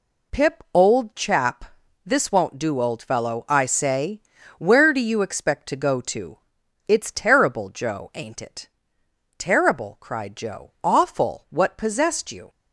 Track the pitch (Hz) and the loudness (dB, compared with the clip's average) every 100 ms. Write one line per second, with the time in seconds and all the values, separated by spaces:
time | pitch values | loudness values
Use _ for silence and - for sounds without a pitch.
0 | _ _ _ - 311 320 - 180 190 254 | _ _ _ 0 0 0 0 4 6 4
1 | 220 - - 170 123 - - _ _ _ | 0 -8 0 2 0 -4 -20 _ _ _
2 | 180 269 - 190 160 131 156 135 120 117 | -4 -2 2 0 0 -2 -4 0 -2 -4
3 | - 127 117 117 - 143 131 - 143 131 | -2 -2 -2 -6 0 0 2 0 0 -2
4 | 160 214 _ _ - _ 170 247 311 269 | -4 -8 _ _ -20 _ 4 6 6 2
5 | 226 220 196 - - 143 - 135 143 131 | -2 -2 -2 -2 -4 -4 -6 -4 -2 -2
6 | - 117 85 - _ _ _ _ - 220 | -4 -10 -10 -16 _ _ _ _ 0 0
7 | - - 202 269 165 120 98 - 117 98 | 0 -6 2 4 4 -2 -10 -6 -6 -6
8 | 92 - 110 110 - - - _ _ _ | -12 -14 -14 -16 -16 -18 -20 _ _ _
9 | _ _ _ _ 165 233 349 147 104 - | _ _ _ _ 0 2 2 0 -8 -14
10 | - 117 101 107 113 98 - _ 170 247 | -10 -8 -8 -10 -10 -10 -16 _ 0 2
11 | 349 - 117 67 _ 143 190 - 220 214 | 0 -2 -2 -4 _ -2 -2 -2 -6 0
12 | 330 330 - 92 - _ _ | -2 -2 -10 -16 -18 _ _